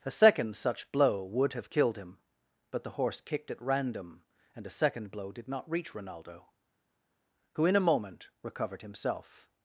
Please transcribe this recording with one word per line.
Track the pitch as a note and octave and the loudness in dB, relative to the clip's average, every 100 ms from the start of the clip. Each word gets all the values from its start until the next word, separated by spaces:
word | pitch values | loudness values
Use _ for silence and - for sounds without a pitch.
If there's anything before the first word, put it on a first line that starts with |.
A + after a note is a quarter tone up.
A | C3+ | -4
second | - G#3+ G#3 A2+ | 8 8 8 -4
such | G#2 B2+ A#2+ - | 0 -2 -2 -4
blow | C#3 C3+ G2+ | 4 4 4
would | F#2+ A2+ C3+ | -2 0 0
have | B2+ - | 0 -4
killed | D3+ B2+ G#2+ | 2 2 0
him, | F2+ F#2+ _ _ _ _ _ | -10 -16 _ _ _ _ _
but | B2 | -6
the | C#3 | -6
horse | - B2 - | -2 -2 -2
kicked | - D3+ - | -6 -6 -6
at | A#2 | -6
random, | A#2+ C3+ C3 G#2 F2 D2+ _ _ _ - | -2 0 0 -4 -10 -16 _ _ _ -14
and | G2 | -8
a | |
second | - D3 A#2+ G#2 | 0 0 0 -10
blow | G#2 G2 | -8 -10
did | G#2 A#2 | -10 -8
not | C3+ D#3+ | -10 -6
reach | E3+ D#3+ | -6 -6
Rinaldo, | G#2+ G2 E2+ E2 F2 - _ _ _ _ _ _ _ _ _ _ | -10 -10 -12 -14 -16 -20 _ _ _ _ _ _ _ _ _ _
who | - | 2
in | E3 | 4
a | G3 | 4
moment | F3+ C#3 G2+ F2+ - _ | 4 2 -2 -14 -20 _
recovered | A#2 - G#2+ G2 | -12 -6 -6 -6
himself. | G#2 G2+ C3 F2+ - - _ _ | -12 -4 -4 -4 -8 -20 _ _